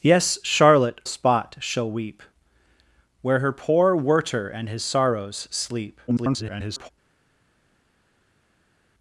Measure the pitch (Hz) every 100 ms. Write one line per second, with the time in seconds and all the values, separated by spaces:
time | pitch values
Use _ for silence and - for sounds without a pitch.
0 | 147 175 - - - - 151 147 120 -
1 | - - 127 120 - - - - 113 110
2 | 107 - - _ _ _ _ _ _ _
3 | _ _ 127 131 139 127 - 160 185 180
4 | 135 156 147 120 98 110 110 110 - 139
5 | 131 110 101 - - - - 120 104 -
6 | - 120 120 135 107 104 104 - - _
7 | _ _ _ _ _ _ _ _ _ _
8 | _ _ _ _ _ _ _ _ _ _